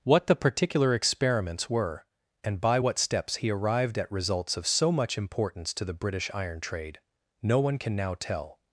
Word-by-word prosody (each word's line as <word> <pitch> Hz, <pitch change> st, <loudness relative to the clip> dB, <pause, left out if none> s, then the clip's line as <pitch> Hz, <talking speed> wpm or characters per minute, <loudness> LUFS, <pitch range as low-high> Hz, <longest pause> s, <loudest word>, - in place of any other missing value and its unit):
What 155 Hz, +7 st, +6 dB
the 180 Hz, -, +6 dB
particular 140 Hz, -3 st, +3 dB
experiments 110 Hz, -7 st, +1 dB
were, 110 Hz, -10 st, -2 dB, 0.4 s
and 100 Hz, -3 st, -3 dB
by 115 Hz, +5 st, +4 dB
what 125 Hz, -2 st, +1 dB
steps -, -, +1 dB
he 115 Hz, -, -1 dB
arrived 110 Hz, +4 st, 0 dB
at -, -, -3 dB
results 95 Hz, -3 st, -1 dB
of 85 Hz, -, -8 dB
so 160 Hz, -, +4 dB
much 130 Hz, -7 st, 0 dB
importance 95 Hz, -5 st, -3 dB
to -, -, -4 dB
the 95 Hz, -3 st, -6 dB
British 95 Hz, +1 st, -4 dB
iron 90 Hz, -5 st, -6 dB
trade, 80 Hz, -2 st, -7 dB, 0.4 s
no 120 Hz, +5 st, +4 dB
one 140 Hz, 0 st, +1 dB
can 115 Hz, -5 st, -4 dB
now 95 Hz, -2 st, -2 dB
tell. -, -, -7 dB
105 Hz, 185 wpm, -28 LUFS, 90-125 Hz, 0.4 s, What